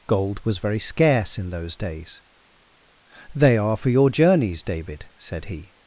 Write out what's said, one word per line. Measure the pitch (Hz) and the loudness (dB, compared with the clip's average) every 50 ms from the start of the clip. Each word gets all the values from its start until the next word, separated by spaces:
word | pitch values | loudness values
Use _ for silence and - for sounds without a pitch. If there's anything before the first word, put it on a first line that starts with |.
| _ | _
Gold | - 113 98 98 98 101 - - | 0 0 0 0 -2 -4 -4 -4
was | 113 104 | -4 -4
very | - - 104 107 110 | -2 -2 -4 -2 -2
scarce | - - - - 160 156 135 117 101 - - - | -2 -4 0 2 2 4 4 2 0 -2 -4 -4
in | 92 90 | -4 -6
those | 87 85 85 85 - | -8 -8 -8 -8 -8
days. | - 110 90 80 80 82 - - - _ _ _ _ _ _ _ _ _ _ _ _ _ _ _ _ _ _ - - - - - | -8 -8 -8 -8 -10 -12 -14 -16 -16 _ _ _ _ _ _ _ _ _ _ _ _ _ _ _ _ _ _ -20 -20 -20 -14 0
"They | 143 147 135 120 107 | 4 6 6 6 4
are | 104 107 110 | 2 0 -2
for | - - 131 | 0 0 2
your | 120 131 139 139 | 4 4 4 4
journeys, | 117 - 156 175 190 170 123 95 85 78 | 4 4 4 6 6 4 2 0 -4 -6
David," | - - 87 82 80 92 76 73 - - _ | -6 -6 -6 -6 -6 -10 -12 -14 -14 -18 _
said | _ - - - 82 - | _ -8 -6 -6 -8 -8
he. | - 95 78 - - _ _ _ | -8 -10 -12 -12 -18 _ _ _